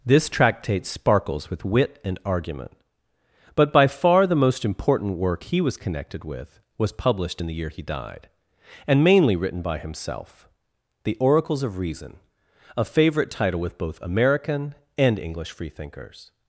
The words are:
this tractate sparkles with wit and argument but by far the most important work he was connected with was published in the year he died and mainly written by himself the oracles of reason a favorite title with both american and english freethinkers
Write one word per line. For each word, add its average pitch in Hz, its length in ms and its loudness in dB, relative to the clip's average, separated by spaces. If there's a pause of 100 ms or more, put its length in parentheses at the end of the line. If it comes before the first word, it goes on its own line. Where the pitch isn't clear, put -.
this 139 260 4
tractate 110 580 0
sparkles - 640 0
with - 120 -8
wit 113 420 0
and 92 180 -4
argument 82 480 -4 (840)
but 147 180 4
by 139 140 8
far 180 400 4
the 175 80 0
most 131 280 2
important 101 540 0
work 90 260 -2
he 180 160 -2
was 147 160 -2
connected - 480 -8
with 71 360 -12 (180)
was 107 140 -2
published 92 500 -4
in 85 80 -4
the 82 60 -6
year 80 160 -6
he 80 140 -12
died 58 460 -10 (600)
and 143 160 6
mainly 170 320 6
written 90 240 -4
by 82 180 -4
himself - 680 -12 (560)
the 104 160 -2
oracles 147 420 2
of 98 160 -6
reason 80 380 -6 (600)
a 117 60 0
favorite 156 480 0
title 87 300 -2
with 87 160 -6
both 80 260 -8
american 143 720 -2 (240)
and 123 180 4
english 82 360 -8
freethinkers 71 800 -12 (160)